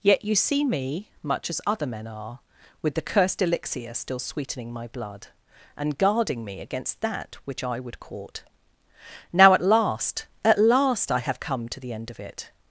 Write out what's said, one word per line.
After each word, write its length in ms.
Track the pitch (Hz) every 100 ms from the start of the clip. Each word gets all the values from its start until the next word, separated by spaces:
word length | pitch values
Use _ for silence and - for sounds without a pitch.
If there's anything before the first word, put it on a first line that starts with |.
Yet 200 | 196 208
you 120 | 208
see 280 | 214 - 285
me 440 | 294 151 131 160 220 _
much 260 | 151 135 -
as 120 | -
other 200 | - 214
men 220 | 135 110 110
are, 320 | 110 107 123 _ _ - _
with 140 | 156
the 60 | 156
cursed 400 | - 208 185 -
elixir 520 | 170 170 - 131 117
still 260 | 117 - 127
sweetening 520 | - - 143 131 117
my 160 | 120 117
blood, 400 | - 107 101 - _ _ _ - -
and 200 | 147 147
guarding 460 | 196 220 220 120
me 180 | 107 95
against 400 | 101 131 - -
that 360 | 220 214 - -
which 180 | - 131
I 160 | 127 123
would 200 | 123 -
court. 440 | - 104 98 - - _ _ _ _ _ - - -
Now 200 | 175 190
at 80 | 185
last, 600 | 190 226 190 110 - - - _
at 160 | 220 214
last 520 | 220 254 277 240 -
I 80 | 123
have 200 | 123 127
come 280 | - 127 117
to 100 | -
the 140 | 127
end 160 | 110 113
of 100 | 110
it! 300 | 101 - - _ _